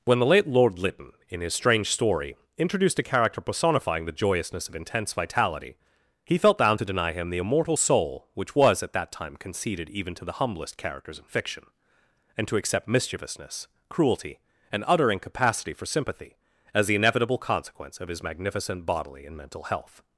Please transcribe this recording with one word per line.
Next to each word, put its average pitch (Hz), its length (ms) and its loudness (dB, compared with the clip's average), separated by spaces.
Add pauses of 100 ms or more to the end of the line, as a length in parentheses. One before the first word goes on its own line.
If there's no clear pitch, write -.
When 123 140 6
the 123 80 4
late 180 220 6
Lord 120 320 6
Lytton, 85 320 -4 (180)
in 87 120 -6
his 85 120 -4
Strange 110 340 2
Story, 80 480 0 (220)
introduced 185 400 2
a 131 60 0
character 117 360 2
personifying 101 640 0
the 80 180 -4
joyousness 90 440 0
of - 80 -14
intense 101 380 -6
vitality, 82 640 -2 (500)
he 170 140 0
felt 202 180 6
bound 107 220 4
to 113 80 -4
deny 92 280 -2
him 87 180 -4
the 87 80 -2
immortal 143 380 0
soul 92 600 0
which - 220 -6
was 127 260 6
at 92 120 -8
that 87 180 -4
time 73 240 -10
conceded 90 520 -8
even 92 280 -8
to - 80 -14
the 85 160 -10
humblest 95 380 -4
characters 78 420 -10
in - 60 -20
fiction, - 400 -6 (720)
and 107 120 -4
to 113 80 -2
accept - 320 -2
mischievousness, - 800 -4 (200)
cruelty, 123 520 0 (320)
and 104 160 -4
utter 151 240 4
incapacity 110 600 -2
for - 120 -10
sympathy - 480 -6 (400)
as 104 140 4
the 104 80 2
inevitable 117 420 2
consequence - 640 -6
of 90 80 -8
his 82 120 -8
magnificent 90 680 -6
bodily 71 400 -4
and 78 100 -14
mental 76 260 -14
health. - 400 -8 (160)